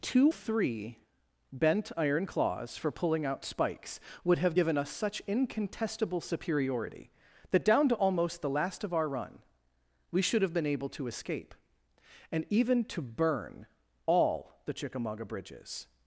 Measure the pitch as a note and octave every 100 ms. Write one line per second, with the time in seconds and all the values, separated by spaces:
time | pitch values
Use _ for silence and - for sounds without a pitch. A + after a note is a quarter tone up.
0 | - B3+ C#4+ - - A3+ D#3+ A2 G#2+ -
1 | _ _ _ _ _ C3 D#3 E3+ - -
2 | D3 D3 F#3+ E3 A2+ F#2+ A#2+ - D#3 -
3 | E3+ D#3+ C#3+ C3+ - - C3 - - -
4 | - - E3+ E3 F3 D#3+ E3 C#3+ C#3+ -
5 | G#3 - - A3 C4 - G3+ - A3 -
6 | F#3 F3+ - D#3+ - D3+ C3+ B2 G#2 -
7 | - _ _ - - F#3 - A#3 D4 A#3
8 | F#3+ F3+ E3+ - C#3 C#3 F3+ - F#3+ E3+
9 | D#3 C3+ F2+ - _ _ _ _ _ _
10 | _ F3 F#3 A3 F#3 E3 D3+ C#3+ C#3 -
11 | B2 - - C#3 - - _ _ _ _
12 | _ - - E3 D#3 G#3 A#3+ B3 A#3 -
13 | B2+ A#2 D#3+ C3 C#2+ G1+ - _ _ _
14 | - F3 C3+ D#2 - - - - C3+ C3
15 | A#2 G#2+ G#2+ G#2 F#2 A#1+ - - - _